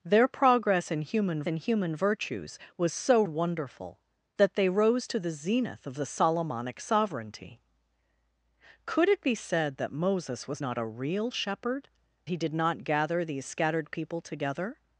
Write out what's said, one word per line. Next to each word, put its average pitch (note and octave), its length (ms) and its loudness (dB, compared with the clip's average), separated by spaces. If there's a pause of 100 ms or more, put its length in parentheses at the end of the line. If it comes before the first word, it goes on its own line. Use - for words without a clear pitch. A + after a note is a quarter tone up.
Their G#3+ 240 6
progress A3+ 600 4
in D#3 140 0
human E3+ 420 0
in E3 140 0
human F#3 380 0
virtues D3+ 640 -2 (180)
was E3+ 160 0
so A#3 340 4
wonderful D#3 720 -6 (400)
that G3+ 160 6
they F#3+ 140 4
rose A3 400 4
to A#3 100 -2
the E3+ 120 -2
zenith D#3+ 540 -2
of C3 100 -8
the C#3+ 120 -2
Solomonic D#3+ 760 0
sovereignty. B2+ 800 -2 (1300)
Could E4+ 220 2
it G4+ 120 2
be B3 140 0
said D#3 420 -2
that B2+ 140 -4
Moses E3+ 580 -2
was C#3 140 -6
not B2 180 -2
a A#2 80 -2
real D#3 460 -4
shepherd A#3+ 560 -6 (420)
he F3 80 -2
did D3+ 160 -2
not D#3+ 320 0
gather D#3 400 0
these C3+ 200 -6
scattered D#3+ 460 -2
people E3 300 -6
together? D3+ 580 -6 (200)